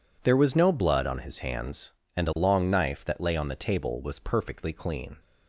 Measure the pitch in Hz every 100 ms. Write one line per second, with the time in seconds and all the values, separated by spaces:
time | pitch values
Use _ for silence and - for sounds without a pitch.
0 | _ _ 131 131 143 151 180 151 85 69
1 | 67 65 64 - 67 60 62 71 - _
2 | _ - 80 80 92 98 90 95 71 69
3 | - - 87 82 73 65 - 92 64 60
4 | 69 67 - 117 - - 82 80 92 78
5 | - - _ _